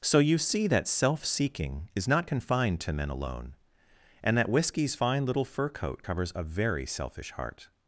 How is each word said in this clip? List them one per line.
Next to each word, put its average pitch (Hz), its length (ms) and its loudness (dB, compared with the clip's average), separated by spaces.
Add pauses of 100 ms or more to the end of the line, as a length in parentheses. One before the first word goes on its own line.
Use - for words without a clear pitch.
So - 140 4
you 151 220 6
see 214 280 0
that 127 200 4
self 143 360 2
seeking 73 720 -4
is 98 120 -2
not 160 200 2
confined 117 560 0
to - 120 -4
men 73 160 -2
alone, 65 460 -6 (680)
and 113 140 4
that 113 120 2
Whiskey's 151 460 0
fine 135 320 0
little 127 220 0
fur 143 240 -4
coat - 320 -6
covers 90 320 -2
a 87 80 -4
very 80 440 -2
selfish - 460 -8
heart. - 360 -10 (200)